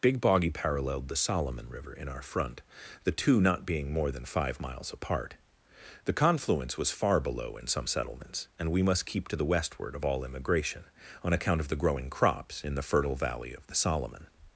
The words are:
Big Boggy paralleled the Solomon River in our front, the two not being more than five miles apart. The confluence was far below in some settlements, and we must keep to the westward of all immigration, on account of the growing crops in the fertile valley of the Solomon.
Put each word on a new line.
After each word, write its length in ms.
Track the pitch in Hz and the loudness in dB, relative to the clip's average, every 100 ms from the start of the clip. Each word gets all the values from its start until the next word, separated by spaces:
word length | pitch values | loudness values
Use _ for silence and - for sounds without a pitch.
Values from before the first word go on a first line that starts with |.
Big 180 | 123 131 | 4 4
Boggy 300 | 117 95 87 | 4 4 4
paralleled 600 | - 76 71 67 69 65 | 0 -2 0 -2 -4 -4
the 60 | |
Solomon 540 | - - 92 69 58 58 | -2 0 0 -2 -6 -8
River 240 | 64 65 | -10 -10
in 160 | 69 71 | -10 -8
our 140 | 65 | -10
front, 380 | - - 64 60 - - - - | -6 -4 -4 -6 -18 -20 -18 -2
the 80 | - | -2
two 280 | - - 120 | 2 6 8
not 280 | 92 87 - | 6 4 0
being 260 | 80 69 | -2 0
more 160 | 78 73 | 0 0
than 160 | 64 | -2
five 340 | 62 - 67 62 | -2 0 0 -2
miles 320 | 65 64 - | -6 -8 -10
apart. 440 | - - 73 57 - _ _ _ - - - | -10 -2 -2 -2 -14 _ _ _ -20 -20 -6
The 80 | - | -2
confluence 640 | - 156 165 - 80 64 | 4 4 4 2 0 0
was 140 | - 76 | -2 -4
far 300 | - 104 87 | 0 4 4
below 360 | 67 58 57 55 | 2 -4 -6 -8
in 100 | 60 | -4
some 200 | 67 | -4
settlements, 600 | 62 - 60 58 - - - - | -2 -2 -4 -8 -10 -12 -12 -4
and 140 | 82 | 0
we 100 | 90 | 4
must 240 | 95 90 | 4 2
keep 220 | - 98 - | 0 -4 -2
to 80 | 76 | -2
the 80 | |
westward 520 | 76 87 - - 53 76 | 2 2 0 -8 -10 -4
of 80 | |
all 200 | 71 67 | -2 -2
immigration, 640 | 65 65 67 85 76 - - _ - - | -4 -6 0 2 0 -8 -16 _ -20 -6
on 100 | 87 | 0
account 280 | 87 - 82 | 0 2 2
of 80 | 71 | 2
the 60 | |
growing 360 | 73 82 69 67 | 0 2 0 -4
crops 520 | - 107 62 - - | 2 2 2 -8 -8
in 120 | 73 | -4
the 80 | 69 | -4
fertile 320 | 67 73 71 | 2 2 2
valley 380 | 65 65 58 60 | 0 -2 -4 -10
of 120 | 60 | -14
the 100 | - | -6
Solomon. 520 | - 92 78 58 - - _ - | -2 0 0 -4 -10 -20 _ -20